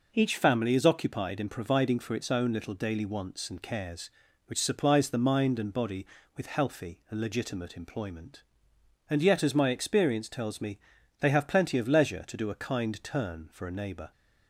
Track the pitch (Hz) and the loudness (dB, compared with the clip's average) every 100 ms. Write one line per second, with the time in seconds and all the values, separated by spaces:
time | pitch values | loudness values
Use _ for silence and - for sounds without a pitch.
0 | _ - 220 - 156 117 117 127 160 160 | _ 0 2 4 4 4 4 6 4 4
1 | - 117 92 98 104 - 107 135 131 120 | -2 -2 -4 -4 -6 -6 0 2 2 0
2 | - 113 - 127 123 110 110 98 110 110 | -2 -6 -2 0 0 -2 -4 -6 -4 -2
3 | 104 104 92 - - 90 - 113 90 85 | -2 -4 -6 -10 -10 -10 -8 -6 -6 -10
4 | - _ _ _ _ - - 123 143 147 | -14 _ _ _ _ -4 -2 0 4 4
5 | 135 120 127 135 135 120 104 123 110 95 | 4 2 2 4 2 0 -2 -2 -2 -4
6 | - - _ - - - 135 - 90 85 | -10 -20 _ -14 -6 -2 -2 -4 -12 -14
7 | _ 110 110 110 - 98 85 - 87 - | _ -6 -2 -2 -4 -8 -8 -12 -10 -8
8 | 101 82 82 - _ _ _ _ _ _ | -8 -10 -16 -20 _ _ _ _ _ _
9 | _ 147 180 180 147 139 135 127 - 208 | _ 2 4 4 4 4 2 0 0 4
10 | 165 113 110 - 110 - 104 101 _ _ | 4 0 -4 -6 -6 -4 -6 -8 _ _
11 | _ _ 147 147 - 196 170 131 113 156 | _ _ 2 2 4 2 2 0 4 4
12 | 139 87 - 104 107 95 - 127 113 104 | 4 0 -10 -6 -4 -4 -4 -2 -2 -4
13 | - 143 98 82 80 - 90 92 101 90 | -4 -4 -4 -8 -14 -10 -8 -4 -6 -8
14 | 78 _ _ _ | -12 _ _ _